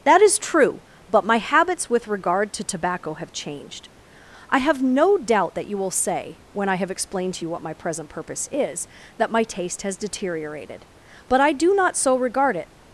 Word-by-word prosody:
That 310 +6 +8
is 420 -3 +8
true, - - +2 0.3
but 210 -4 +4
my 230 +2 +4
habits 320 - +2
with 235 -1 0
regard 200 0 -1
to 215 - -5
tobacco 180 -4 -4
have 160 0 -12
changed. 145 -3 -11 0.6
I - - +4
have 275 +1 +1
no 290 +10 +4
doubt 220 - 0
that - - -6
you 205 0 -6
will 190 -1 -3
say, 160 -2 -1
when 200 0 -3
I 190 - +2
have 190 0 -4
explained 185 -1 -4
to 170 - -7
you 165 - -6
what 170 - -7
my 160 -1 -9
present 160 -2 -7
purpose - - -7
is, - - -3 0.3
that 225 -2 0
my 230 0 +3
taste 180 -3 -7
has 195 -2 -5
deteriorated, 165 -8 -8 0.4
but 255 +1 +4
I 290 +2 +6
do 340 +7 +3
not 365 -3 +3
so 260 -2 +4
regard 255 +2 +1
it. - - -8
205 Hz, 200 wpm, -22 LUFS, 180-265 Hz, 0.6 s, That